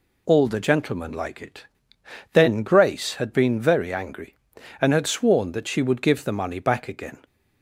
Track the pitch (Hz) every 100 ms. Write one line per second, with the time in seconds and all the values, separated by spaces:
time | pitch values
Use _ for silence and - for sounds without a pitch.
0 | _ _ - 156 131 107 101 151 - 95
1 | 82 82 80 - - - - _ _ _
2 | - - - 170 160 107 107 185 160 -
3 | - - 113 131 127 117 127 165 90 90
4 | 92 - - _ _ - - - 135 151
5 | - - 233 160 92 95 - - 127 123
6 | 151 139 - 101 90 90 123 123 - -
7 | 76 - _ _ _ _